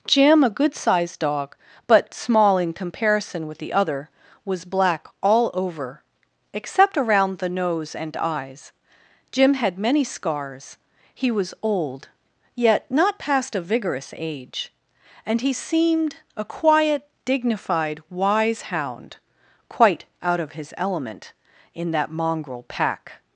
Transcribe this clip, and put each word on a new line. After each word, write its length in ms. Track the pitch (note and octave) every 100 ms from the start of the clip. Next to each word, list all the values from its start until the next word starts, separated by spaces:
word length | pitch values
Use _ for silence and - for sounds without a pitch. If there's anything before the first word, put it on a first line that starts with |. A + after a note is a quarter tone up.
| -
Jim, 360 | C#4 C#4 D#4
a 60 | C4
good 260 | G3 D4
sized 440 | - - F3+ F3 -
dog, 360 | D3 D3 C#3+ - _ - -
but 260 | G#3+ -
small 440 | - - A3+ G#3 F#3
in 160 | E3+
comparison 760 | E3 F3+ - G#3+ G#3+ - E3+ D#3
with 120 | D#3
the 140 | D#3
other, 360 | G3 F3 C#3 D3+ _ _ _
was 220 | - F#3
black 420 | F3+ F#3+ F#3 D#3+ - _
all 300 | G3 A3+ A#3+
over, 480 | F#3 F#3 D#3+ D3+ D#3+ _ _ _ _ _
except 440 | G#3 - - G4 D#4+
around 400 | A3+ G3+ F#3+ F#3+
the 120 | F3+
nose 440 | F3+ F3+ E3 D3+
and 240 | A#2 D#3 -
eyes. 540 | E3 D3+ C3+ C3+ - _ _ _ _ _ _
Jim 220 | C4 C4+
had 240 | C4 A3+ F3+
many 260 | G#3+ D4
scars. 760 | B3+ - E3+ D3 C#3 C3+ - - _ _ _
He 160 | - B3+
was 240 | G#3+ F#3 -
old, 480 | A3 G3+ D3 C3+ - _ _ _ _
yet 340 | - A#3 G#3+ _
not 300 | C4 F#4+ G4
past 360 | - C#4 B3+
a 60 | G3
vigorous 520 | E3+ A#3 G3+ C3+ - -
age, 560 | D#3+ C#3+ B2+ - - _ _ _ _ -
and 160 | - A3+
he 120 | C4
seemed 640 | C4 - D#4+ E4 D#4+ D#4+ - _
a 80 | -
quiet, 640 | G#3 - D#4 D#4 D#4 D4 _ _
dignified, 800 | - C4 A#3+ G#3+ - E3+ D#3 D#3 _
wise 540 | F3+ G3 G#3+ A3 A3
hound, 540 | - F3 C#3 A#2+ - - _ _ _ _ _
quite 360 | - A3 E3+ - _
out 160 | F3 F3
of 140 | D3+
his 200 | - D3 -
element 540 | F#3+ F3 A#2+ F#2 - _ _ _ _
in 160 | - E3+
that 200 | D#3+ C#3+
mongrel 520 | D#3+ E3 D#3+ C#3+ B2
pack. 580 | - - D3 G#2+ - - _